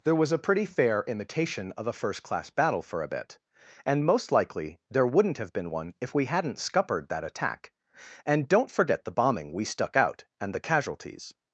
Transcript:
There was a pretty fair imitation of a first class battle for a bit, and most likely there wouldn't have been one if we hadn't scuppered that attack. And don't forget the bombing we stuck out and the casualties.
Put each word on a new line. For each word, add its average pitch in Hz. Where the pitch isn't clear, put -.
There 160
was 156
a 160
pretty 196
fair 113
imitation 107
of 110
a 117
first 104
class -
battle 139
for 85
a 76
bit, 65
and 147
most 196
likely 85
there 127
wouldn't 165
have 104
been 87
one 80
if -
we 143
hadn't 156
scuppered 104
that 80
attack. -
And 147
don't 226
forget 143
the 98
bombing 98
we 104
stuck -
out 104
and 101
the 95
casualties. -